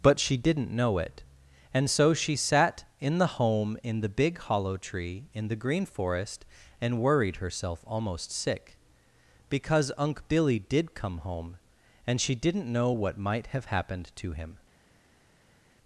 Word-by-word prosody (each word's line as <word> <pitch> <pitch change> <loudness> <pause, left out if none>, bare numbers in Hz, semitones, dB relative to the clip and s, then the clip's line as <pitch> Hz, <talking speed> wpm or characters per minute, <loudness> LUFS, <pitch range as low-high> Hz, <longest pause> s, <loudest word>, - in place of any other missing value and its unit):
But 140 0 +8
she 135 - +3
didn't 140 -2 +1
know 115 -3 +2
it, 80 - -5 0.5
and 130 +1 +3
so 150 +2 +7
she 155 0 +1
sat 145 +5 +4
in 145 +4 0
the 185 -1 +6
home 110 -6 +1
in 110 -2 -3
the 110 - -1
big 150 - +1
hollow 100 -7 -1
tree 95 - -8
in 110 -2 -5
the 115 - -2
Green 140 - 0
Forest 90 - -4 0.3
and 120 0 0
worried 135 -7 +4
herself 90 -2 -5
almost 110 -8 -4
sick, - - -3 0.7
because 145 +2 +2
Unc' 145 +1 -2
Billy 155 -7 +4
did 150 - 0
come 100 -5 -6
home, 85 0 -9 0.5
and 120 +1 +1
she 135 - +3
didn't 170 - 0
know 120 +1 +3
what 105 -5 -1
might 105 +3 -2
have 135 -3 -5
happened 90 -4 -4
to 90 -4 -7
him. 80 +1 -11
115 Hz, 160 wpm, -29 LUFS, 95-145 Hz, 0.7 s, But